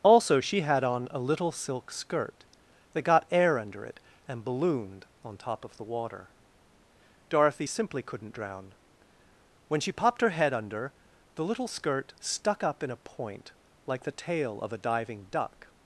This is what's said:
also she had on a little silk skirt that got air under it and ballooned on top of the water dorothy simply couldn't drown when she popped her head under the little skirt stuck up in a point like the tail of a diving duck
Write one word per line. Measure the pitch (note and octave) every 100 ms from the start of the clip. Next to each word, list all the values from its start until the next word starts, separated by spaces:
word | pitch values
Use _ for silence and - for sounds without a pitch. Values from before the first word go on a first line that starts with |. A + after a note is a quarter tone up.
also | G3+ A#3 - C#3
she | - G3+
had | D3+ C3+
on | B2+ B2 B2
a | C3+
little | B2 D#3 E3+
silk | - - B2+ -
skirt | - - E3 A2+ _ - _ _ _ _
that | -
got | C#3 D#3+ -
air | F3 F3 C3+
under | G#2 G2
it | A#2 - - - -
and | A#2+
ballooned | A2+ B2+ F3 C3+ G2 G2 - _
on | A2+ G2+
top | B2+ A2
of | A2+ -
the |
water | G#2+ A#2 A#2 G2 G2 _ _ _ _ _ _ _ _ _ _
dorothy | D#3 D3 - C#3+
simply | - A3 C#3
couldn't | - B2 G#2+
drown | A2+ G2+ F#2+ F#2+ - _ _ _ _ _ _ _ _ _
when | D3+
she | G3
popped | - A#3 -
her | A#3
head | D#3+ D3+
under | B2 G#2+ G#2+ C3+ _ _ _ _
the | -
little | E3 A3+ B3
skirt | - E3 C3+ - -
stuck | - - G#3 G#3
up | E3 -
in | C#3
a | A#2+
point | - - A2+ G2 - - _ _ -
like | C3
the | -
tail | - - E3+ C3 G#2
of | G#2+
a | A2
diving | A#2 A#2 A2+ G#2+ F#2
duck | D#3+ A#2 - - _